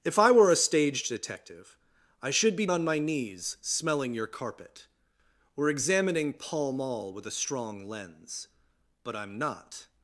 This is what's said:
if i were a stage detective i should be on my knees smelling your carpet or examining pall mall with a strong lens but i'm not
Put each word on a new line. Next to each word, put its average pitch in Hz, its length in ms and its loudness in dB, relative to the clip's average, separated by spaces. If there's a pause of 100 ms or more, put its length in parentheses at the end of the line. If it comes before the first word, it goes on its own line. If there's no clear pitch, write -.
if 170 140 0
i 214 140 8
were 220 180 10
a 170 60 8
stage 147 520 2
detective 92 680 -10 (440)
i 131 100 -4
should 214 240 4
be 208 160 0
on 170 140 2
my 156 140 0
knees 127 640 -4
smelling 147 540 -2
your 110 140 -4
carpet - 580 -12 (720)
or 147 120 2
examining 156 640 0
pall 143 400 -4
mall 123 400 -4
with 101 140 -12
a 104 40 -8
strong 107 560 -6
lens 95 640 -14 (540)
but 110 140 -8
i'm 101 220 -10
not 123 480 -8 (160)